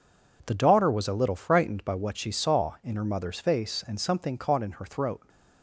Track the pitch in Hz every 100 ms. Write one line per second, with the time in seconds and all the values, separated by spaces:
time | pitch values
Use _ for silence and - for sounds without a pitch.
0 | _ _ _ _ - 107 175 208 185 107
1 | 101 101 123 90 - 170 160 101 - 92
2 | 104 - 113 - - 147 78 - 120 104
3 | 107 98 90 - - 139 110 - - 107
4 | - 180 151 123 - 143 104 90 - -
5 | 135 - _ _ _ _